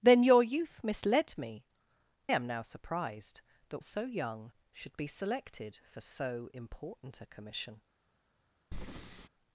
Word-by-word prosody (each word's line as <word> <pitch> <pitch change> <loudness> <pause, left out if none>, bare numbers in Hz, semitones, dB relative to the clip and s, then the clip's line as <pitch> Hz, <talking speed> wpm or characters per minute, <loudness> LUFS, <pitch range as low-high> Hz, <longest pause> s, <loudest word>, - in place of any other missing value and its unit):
Then 245 0 +10
your 250 -1 +10
youth 295 +7 -4
misled 225 +6 +2
me. 110 -2 -10 0.7
am 120 - +2
now 115 -1 -5
surprised 110 -4 -4 0.3
that - - -8
so 210 +2 +3
young 115 - -7 0.2
should 140 - -14
be 150 - -5
selected 195 - -4
for - - -15
so 120 -3 -4
important 130 +1 -13
a 115 - -16
commission." 105 0 -10
135 Hz, 120 wpm, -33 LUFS, -, 0.7 s, Then